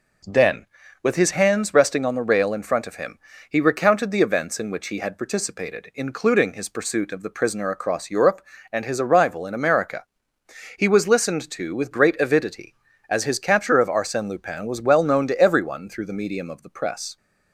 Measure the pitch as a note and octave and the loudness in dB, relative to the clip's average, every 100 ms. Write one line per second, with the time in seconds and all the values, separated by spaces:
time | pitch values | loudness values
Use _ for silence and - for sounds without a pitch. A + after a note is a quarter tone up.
0 | _ _ G2+ A#2 A2+ - _ _ - _ | _ _ 0 4 4 2 _ _ -20 _
1 | C3 F3 F3 - G3 G3+ G#3+ C#3+ C#3 C#3+ | -2 2 0 2 2 2 4 4 4 0
2 | B2+ B2 A#2 G#2 G2 G#2+ G2 B2 A2 - | -2 -2 2 2 2 -2 -2 -4 -4 -12
3 | C2 - _ - - D3+ D3+ D3+ F#3+ G#3 | -14 -14 _ -20 -2 2 2 4 2 2
4 | A3 G3+ C3+ F#2+ E2 - G#2+ F#2 - G2+ | -2 0 2 2 -2 -8 -6 -8 -8 -6
5 | G2+ G2 A#2+ G2+ - - F#2+ - - - | -6 -8 -6 -6 -6 -8 -10 -12 -14 -10
6 | C3+ B2 A3 A3 G#2 F#2+ G2 - - A2+ | -10 -2 2 2 0 -4 -10 -8 -4 -4
7 | G2 F#2+ G#2 - A#2+ G#2 G2 F#2+ G#2+ F2 | -4 -8 -10 -2 -2 -2 -6 -4 -4 -4
8 | - G2+ D3+ F#3+ _ - - A2+ A2+ B2+ | -4 2 2 2 _ -20 -8 -6 -4 -6
9 | B2+ E3+ D3 E2 F#2+ A2 D3+ D3 F#2 - | 2 4 4 -2 -8 -4 0 0 -2 -10
10 | _ _ _ _ _ - - - G3+ G3+ | _ _ _ _ _ -20 -20 -2 4 4
11 | F3 A#3 A3 E3 - - E2+ G#2 C#3 A#2 | 4 2 2 -4 -8 -10 -6 -6 -6 4
12 | D3 - C3+ D3+ A2+ - - _ _ _ | 2 4 2 2 0 -12 -20 _ _ _
13 | _ A2 C#3 B2+ - G3+ - C#3 G#2+ G#2 | _ -4 -2 -4 0 0 4 2 2 0
14 | G2 A#2 G2+ F#2+ - E2 A2 A#2+ A#2+ D3 | -2 -6 -6 -8 -10 -8 -8 -4 4 4
15 | D#3+ C#3 C3+ C3 F#3 D#3+ D#2+ C#2 G2 - | 4 0 0 4 4 4 0 -8 -12 -10
16 | G2+ G2+ G#2 F#2+ F2 D#2 - - G#2 - | -8 -6 -6 -6 -8 -12 -16 -8 -6 -6
17 | - - _ _ _ | -12 -14 _ _ _